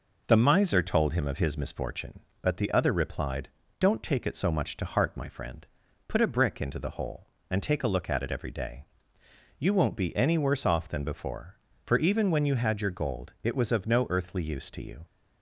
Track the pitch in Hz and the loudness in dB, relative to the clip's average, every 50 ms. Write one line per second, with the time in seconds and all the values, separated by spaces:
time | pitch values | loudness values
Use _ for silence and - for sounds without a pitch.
0 | _ _ _ _ _ - 117 110 120 139 156 190 208 175 - 92 85 - - 82 | _ _ _ _ _ 4 6 6 6 6 6 4 4 4 4 2 2 4 4 4
1 | 78 73 78 87 73 71 71 - 87 78 73 73 71 - - - 67 60 - - | 4 4 2 0 0 0 0 2 0 0 0 -2 -4 -4 -4 -4 -6 -6 -6 -8
2 | - 60 - - _ _ _ _ - 92 90 - 104 - - 117 143 156 101 87 | -12 -12 -14 -16 _ _ _ _ 0 0 0 2 -2 2 2 2 2 2 2 2
3 | 78 - - - 76 69 65 67 67 - _ _ _ _ _ _ 185 196 220 214 | 0 0 -2 -4 -4 -2 -2 -4 -6 -8 _ _ _ _ _ _ 2 2 2 2
4 | - - 147 123 - - - - - 87 78 78 73 - - - - - - 110 | -2 -2 -2 0 0 -2 -2 0 0 2 2 0 -2 -2 -4 -6 -6 0 2 2
5 | 95 80 - - 73 71 - - 60 60 65 69 - _ _ _ _ _ _ _ | 2 2 0 -8 -10 -10 -10 -10 -10 -10 -10 -12 -18 _ _ _ _ _ _ _
6 | _ - - 220 233 175 113 123 131 107 - - 76 67 69 71 65 67 - - | _ -2 0 2 2 2 2 2 2 2 2 -2 -4 -4 -4 -4 -6 -6 -4 -4
7 | 69 57 55 - - _ _ _ _ _ 92 101 - - 151 151 - 113 95 90 | -6 -6 -6 -12 -18 _ _ _ _ _ -2 -2 0 0 -2 0 0 0 0 0
8 | - - 73 64 67 69 69 65 - 69 - - 65 55 58 65 - _ _ _ | 0 0 -2 -2 -2 -4 -6 -6 -6 -8 -6 -6 -6 -6 -8 -12 -16 _ _ _
9 | _ _ _ _ _ _ - - _ _ _ _ 135 180 208 196 143 107 - - | _ _ _ _ _ _ -20 -20 _ _ _ _ -2 0 2 4 2 2 2 0
10 | 95 87 - 98 117 151 170 160 147 135 139 - - 101 85 80 - - - 73 | -2 -2 0 0 2 2 2 2 2 0 0 2 2 2 2 2 0 -4 -6 -4
11 | 71 76 73 - - 67 58 53 55 90 - _ _ _ _ _ _ - 120 - | -4 -4 -6 -4 -6 -8 -6 -8 -12 -16 -20 _ _ _ _ _ _ 0 0 2
12 | 151 180 208 226 214 190 165 151 147 143 139 120 120 113 110 104 107 98 87 - | 2 2 2 2 0 2 2 2 2 0 0 0 0 0 -2 0 -2 -4 -2 -2
13 | 82 69 64 60 64 - _ _ - 120 - - 120 - 120 101 - 110 117 123 | -4 -4 -4 -6 -10 -14 _ _ -4 -2 0 0 0 2 0 0 2 2 2 2
14 | 127 - 90 90 85 - - 92 80 78 76 65 - - - - 57 53 55 69 | 2 2 0 -2 -2 -2 -4 -4 -2 -2 -4 -4 -6 -8 -8 -10 -10 -10 -12 -14
15 | 80 _ _ _ _ _ _ _ | -16 _ _ _ _ _ _ _